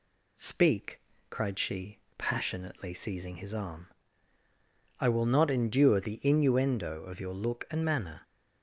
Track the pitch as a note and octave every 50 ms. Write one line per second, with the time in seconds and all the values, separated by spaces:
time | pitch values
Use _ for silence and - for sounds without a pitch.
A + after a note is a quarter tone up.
0 | _ _ _ _ _ _ _ _ - - - _ F3 E3 A#2 G2 - - - _
1 | _ _ _ _ _ _ - - A2+ G2+ F#2+ - - - G#2 F#2 F#2 G#2 G#2 _
2 | _ _ _ - - - A#2+ A#2 - - - F#2 F#2 F2+ - - - F2+ F2+ -
3 | - A2 G2 F2+ F2 F2+ F2+ E2+ G2 G2 G#2+ G#2+ G2+ F2+ E2 E2 F2+ - _ _
4 | _ _ _ _ _ _ _ _ _ _ _ _ _ _ _ _ _ _ _ _
5 | C#3 B2 A2+ A#2 A#2 A#2 B2+ C#3+ D#3+ D3+ C3+ B2 A#2 A2+ G#2+ C3 C#3+ C3 G#2+ G2
6 | - G#2+ G#2+ - - C#3+ D3 D#3 D3 C3+ B2 B2+ C3+ C#3 C3 A2 F2+ D#2+ D#2 D#2
7 | F2 F#2 F#2 F2+ - F#2 F#2 F#2+ G#2 A#2 A#2+ - - - D3+ D#3+ D#3+ D#3+ D#3 C3+
8 | G2 E2 D#2 E2 - _ _ _ _ _ _ _